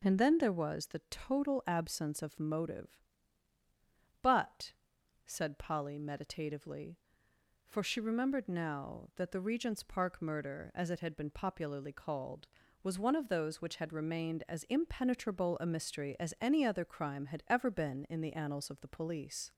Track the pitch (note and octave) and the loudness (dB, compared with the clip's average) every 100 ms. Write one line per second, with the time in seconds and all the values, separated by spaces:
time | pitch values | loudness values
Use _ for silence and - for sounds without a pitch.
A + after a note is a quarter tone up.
0 | G3 F#3+ B3+ D#4+ B3+ E3+ D3+ D#3 - D#3+ | 6 8 8 8 6 4 0 0 -4 -8
1 | _ - - C4+ C#4+ C4+ - E3+ E3 - | _ -12 0 0 2 0 2 0 0 -4
2 | D3+ D3 D3+ - D#3 D#3 E3 - - - | -2 -2 -6 -4 -2 0 -2 -6 -12 -20
3 | _ _ _ _ _ _ _ _ _ _ | _ _ _ _ _ _ _ _ _ _
4 | _ _ B3+ A#3+ - _ - _ _ _ | _ _ 6 6 4 _ -16 _ _ _
5 | _ _ - - D#3 C#3+ - D#3 C#3+ D3 | _ _ -14 -4 -4 -4 -4 -2 -2 -4
6 | D3 C#3+ D3 - D3+ D3 D#3+ D3 D#3 E3+ | -6 -6 -8 -4 -4 -4 -8 -8 -8 -14
7 | _ _ _ _ _ _ _ G#3+ - B3 | _ _ _ _ _ _ _ -2 0 0
8 | A3 A#3 C4 C4+ - F3 D#3+ C#3+ C#3 - | 0 2 2 0 0 -2 0 -2 -6 -10
9 | - - F3 F#3+ G3 A#3 A#3+ G#3 - - | -12 -4 -2 0 0 0 0 -2 -4 0
10 | F3+ - D#3+ D3+ C#3 C#3+ - - F3 E3+ | 0 0 -2 -2 -4 -8 -8 -4 -2 -2
11 | E3 D3+ D3+ - F#3+ - D3+ C#3+ C#3+ - | -4 -4 -6 -2 -4 -2 -4 -4 -6 -8
12 | - C#3+ C3+ D3 - _ _ _ F#3+ F#3 | -4 -4 -4 -10 -14 _ _ _ -4 2
13 | A3+ D#4 B3+ E3+ D#3 D#3 E3+ - D#3+ D#3+ | 2 2 2 0 0 -2 -6 -4 -4 -2
14 | D#3 E3 E3 D#3+ - D#3+ - C#4 E4 - | -2 0 -2 -2 -4 -6 0 0 0 0
15 | B3+ B3 - F#3 F3 F3 E3+ D#3+ - - | 2 2 -2 2 2 2 0 0 -2 -4
16 | C#3+ C3+ E3 - A#3 D4+ B3 F#3 E3+ - | -4 -2 -4 0 4 6 6 2 -4 -2
17 | D3+ C#3 C#3 D3+ - B3 B3+ F#3 D3+ C3 | -2 -2 -4 -6 2 4 4 2 0 -2
18 | D3 E3 D#3+ - D3 C#3+ - C#3+ D3 - | -4 -2 -2 -2 -2 -4 -6 -10 -12 -6
19 | D#3+ E3 C#3 - - | -4 -4 -6 -8 -10